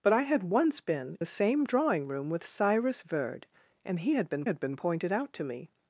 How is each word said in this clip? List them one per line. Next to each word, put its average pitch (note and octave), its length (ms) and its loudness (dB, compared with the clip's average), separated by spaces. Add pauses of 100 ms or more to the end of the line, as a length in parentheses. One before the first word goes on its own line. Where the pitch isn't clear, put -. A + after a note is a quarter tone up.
But G#3 100 6
I A#3+ 100 4
had C4+ 260 0
once C#4+ 320 2
been D3 380 -4
the E3 80 -4
same C4 380 2
drawing B3 420 2
room C#3 240 -4
with E3 120 -2
Cyrus A3+ 600 0
Verd, C#3 420 -4 (400)
and F3+ 140 -2
he B3 160 0
had A3+ 160 0
been D3 160 -2
had D#3 160 -2
been C#3 160 -4
pointed F3 340 -2
out C4 220 -4
to D#3+ 100 -8
me. C3 260 -8 (200)